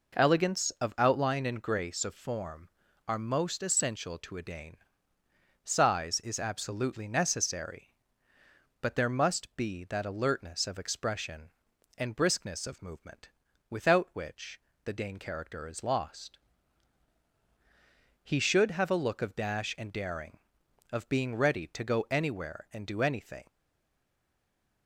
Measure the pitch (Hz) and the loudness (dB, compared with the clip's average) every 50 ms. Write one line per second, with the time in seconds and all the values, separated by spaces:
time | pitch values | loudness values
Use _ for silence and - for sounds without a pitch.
0 | _ _ - - 135 143 165 160 175 185 190 - - - - _ 123 113 - - | _ _ 4 6 8 8 8 6 6 2 2 0 -2 -4 -2 _ -2 -2 2 6
1 | 123 127 123 135 139 131 135 139 131 123 120 113 - - 110 98 87 87 - - | 6 6 6 6 2 0 0 0 -2 -2 -4 -4 -2 0 0 0 0 -2 -4 -4
2 | - 101 - - - 131 120 110 98 82 80 80 85 _ _ _ _ _ _ _ | -4 -4 -4 -6 -6 -4 -4 -4 -4 -6 -8 -12 -16 _ _ _ _ _ _ _
3 | _ - 113 110 110 113 131 147 175 175 - - 190 185 - - - 127 110 - | _ -4 -4 -2 0 0 0 0 2 0 -2 -4 -2 0 0 2 2 0 -2 -4
4 | - 92 85 85 - - 98 90 82 - 87 78 78 80 87 _ _ _ _ _ | -8 -8 -8 -10 -10 -10 -10 -8 -8 -8 -10 -10 -10 -14 -18 _ _ _ _ _
5 | _ _ _ _ _ _ _ _ _ _ _ _ _ - - - 147 120 98 87 | _ _ _ _ _ _ _ _ _ _ _ _ _ -2 4 6 6 6 6 2
6 | 80 85 87 - - 117 107 - 101 110 104 - - - 101 104 123 131 - 107 | 0 -2 -2 -2 -2 -2 -4 -2 -2 -2 -4 -4 -6 -6 -2 -2 -2 -2 -2 -6
7 | 107 104 110 147 180 175 - - - - - 87 80 - - - - _ _ _ | -8 -2 0 0 2 2 2 0 0 -2 -2 -6 -6 -8 -10 -14 -18 _ _ _
8 | _ _ _ _ _ _ _ _ _ - - _ _ _ _ _ - 120 - - | _ _ _ _ _ _ _ _ _ -20 -20 _ _ _ _ _ -4 -2 2 2
9 | 123 123 127 127 143 175 180 - - - _ - 120 107 95 87 90 - 107 104 | 2 2 4 4 4 4 2 0 -6 -8 _ -2 -2 -2 -2 -6 -8 -4 -4 -2
10 | 104 101 98 107 120 135 135 - - 87 85 - - 101 92 95 92 - - - | -2 -2 -2 0 2 2 2 0 -4 -10 -4 -2 -2 -2 -2 -6 -6 -6 -6 -2
11 | - 113 107 - - - 80 78 80 82 _ _ _ _ _ _ _ _ _ - | -2 -2 -2 -2 -6 -8 -10 -12 -14 -18 _ _ _ _ _ _ _ _ _ -4
12 | 127 123 113 - 156 180 - - - 104 85 - - 87 87 - 98 90 80 - | -4 -4 0 2 2 2 2 0 -4 -8 -8 -8 -8 -8 -10 -10 -12 -12 -12 -12
13 | _ - - _ - - _ _ _ _ _ _ _ _ 113 110 - 160 170 185 | _ -18 -18 _ -20 -20 _ _ _ _ _ _ _ _ -8 2 6 6 6 6
14 | - _ _ 98 82 73 - - - - - _ _ _ _ _ _ - 104 107 | 4 _ _ -6 -6 -6 -8 -14 -14 -14 -16 _ _ _ _ _ _ -6 -4 -4
15 | 107 101 95 95 - - 85 80 80 - - 80 73 82 85 - - 113 131 117 | -4 -4 -6 -8 -6 -6 -6 -6 -6 -8 -10 -10 -10 -10 -10 -6 -2 0 0 0
16 | 78 - - - - - - _ _ _ _ _ _ _ _ _ _ _ _ _ | 0 -4 -10 -14 -16 -16 -18 _ _ _ _ _ _ _ _ _ _ _ _ _
17 | _ _ _ _ _ _ _ _ _ _ _ _ _ _ _ _ _ _ _ _ | _ _ _ _ _ _ _ _ _ _ _ _ _ _ _ _ _ _ _ _
18 | _ _ _ _ _ - 151 139 - - - 185 214 214 175 170 190 175 190 175 | _ _ _ _ _ 0 2 2 4 6 6 6 6 6 4 0 2 2 2 2
19 | 147 117 104 - 120 104 - - 107 104 104 107 107 - - - 113 104 98 107 | 2 0 0 0 -4 -4 -2 -4 -2 0 0 -2 -2 -4 -6 -6 -8 -6 -4 -4
20 | 98 92 87 80 76 - - _ _ _ _ _ _ _ _ _ _ _ - 117 | -4 -4 -4 -6 -8 -12 -16 _ _ _ _ _ _ _ _ _ _ _ -6 -6
21 | - _ 135 131 131 127 117 110 135 147 - 92 80 - - - 113 107 120 117 | -2 _ 0 0 0 0 0 2 2 2 2 0 -6 -8 -8 -8 -2 0 2 0
22 | - _ 135 147 165 151 113 92 85 76 - - - _ - 110 101 98 104 104 | 2 _ 0 0 0 -2 -4 -4 -6 -8 -8 -12 -14 _ -12 -10 -8 -6 0 0
23 | 127 147 139 104 - - - - - - _ _ _ _ _ _ _ _ _ _ | 0 0 0 -4 -8 -10 -14 -14 -14 -18 _ _ _ _ _ _ _ _ _ _
24 | _ _ _ _ _ _ _ _ _ _ _ _ _ _ _ _ _ | _ _ _ _ _ _ _ _ _ _ _ _ _ _ _ _ _